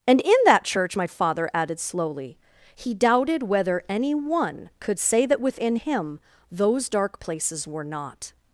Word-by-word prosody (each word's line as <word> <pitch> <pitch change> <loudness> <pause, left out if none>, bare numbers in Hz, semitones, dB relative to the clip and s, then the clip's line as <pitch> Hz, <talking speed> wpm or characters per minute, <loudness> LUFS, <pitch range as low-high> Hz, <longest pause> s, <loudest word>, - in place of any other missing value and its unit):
And 255 +1 +7
in 415 +5 +6
that - - +8
church, 185 -1 -1
my 185 -3 -1
father 165 0 -2
added 165 -1 -2
slowly, 150 -8 -6 0.4
"he 245 -3 -6
doubted 250 +7 +3
whether 190 -4 0
any 250 +9 -1
one 300 +3 -3
could 205 -5 -4
say 235 +3 +3
that 280 -3 +2
within 235 -3 -1
him 230 - -3 0.3
those 215 +8 0
dark 200 -1 -2
places 160 -2 -4
were 155 0 -9
not." 150 -1 -10
200 Hz, 160 wpm, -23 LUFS, 165-250 Hz, 0.4 s, that